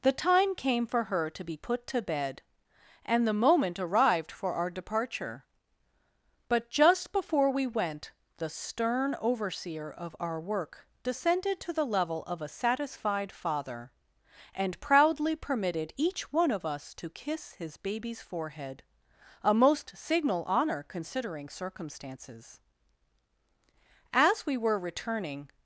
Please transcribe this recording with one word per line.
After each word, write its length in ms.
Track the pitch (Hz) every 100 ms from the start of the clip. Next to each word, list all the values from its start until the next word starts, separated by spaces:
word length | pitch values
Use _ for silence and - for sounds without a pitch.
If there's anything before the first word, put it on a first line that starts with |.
The 100 | 262
time 440 | 269 349 359 392
came 320 | 381 269 240 233
for 180 | 240
her 240 | 220 185 156
to 140 | -
be 140 | 170 156
put 280 | - 240 -
to 140 | 254
bed, 400 | 185 151 139 135 _ _ _ _ - -
and 220 | - 233 226
the 60 |
moment 460 | 208 247 339 190 175
arrived 520 | 175 202 254 170 156
for 220 | - 190
our 180 | 151 175
departure, 760 | 175 180 214 247 - 135 113 _ _ _ _ _ _ _ _ _ _ _
but 200 | 233 233
just 420 | - 302 359 -
before 400 | 392 - 302 277
we 160 | 269 262
went, 440 | 226 170 151 - _ _ -
the 120 | 156
stern 680 | - - - 226 247 269 269
overseer 680 | 226 233 202 - 180 156 151
of 240 | - 170 -
our 220 | 170 165
work 460 | 170 208 156 - _ _
descended 560 | 247 240 339 359 392 392
to 140 | -
the 120 | 320
level 380 | 277 202 170 160
of 180 | - 170
a 80 | 151
satisfied 840 | - 240 254 285 - 214 202 196
father, 600 | - 170 147 135 120 120 _ _ _ _ - -
and 260 | - 190 -
proudly 540 | - 277 311 302 302
permitted 580 | 311 - 247 185 160 160 -
each 360 | 330 - -
one 160 | 302 339
of 160 | 202
us 300 | 160 147 -
to 140 | - 165
kiss 440 | - 285 311 -
his 240 | - 160 -
baby's 440 | 196 220 233 233
forehead, 600 | - 175 156 151 135 135 _ _ _ _ - -
a 100 | 208
most 420 | 220 262 302 -
signal 480 | - - 330 294 175
honor 360 | - 202 311 147
considering 680 | - 185 160 262 233 156 143
circumstances. 1120 | - 185 - 156 - 135 131 - 113 - - _ _ _ _ _ _ _ _ _ _ _ _ _ _ _
As 340 | 240 311 440 -
we 100 | 254
were 220 | 220 208
returning 720 | 180 - - 226 165 139 143 _